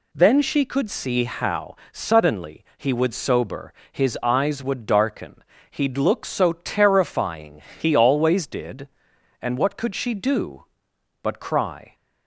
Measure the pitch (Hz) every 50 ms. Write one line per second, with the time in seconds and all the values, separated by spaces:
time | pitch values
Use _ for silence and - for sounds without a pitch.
0 | _ _ _ 143 170 208 254 285 277 - - 294 277 - - 277 269 208 - -
1 | - 135 123 123 120 117 - - 123 104 87 80 78 87 - - - - _ -
2 | - - 226 226 180 160 113 95 85 78 78 - _ _ _ _ - 139 127 117
3 | 127 123 110 - - - 127 123 120 92 90 82 82 80 _ - - _ _ -
4 | 139 127 104 - - 120 120 131 143 151 147 131 135 131 135 127 110 104 110 104
5 | 107 110 - - - 73 - - _ _ _ - _ _ - - 143 139 123 135
6 | 139 170 254 240 - - - - 190 170 165 _ _ - - 208 208 202 196 196
7 | 175 - - - 104 87 82 80 76 76 73 76 - - - - - 165 156 120
8 | 113 123 143 147 156 160 175 196 160 - - 90 78 82 104 139 139 _ _ _
9 | _ _ _ _ _ _ _ _ - 123 123 127 160 196 - - - 233 190 -
10 | - 240 233 196 - 262 285 226 98 76 67 67 - _ _ _ _ _ _ _
11 | _ _ _ _ - 107 107 - - - 156 143 113 90 76 71 - - _ _
12 | _ _ _ _ _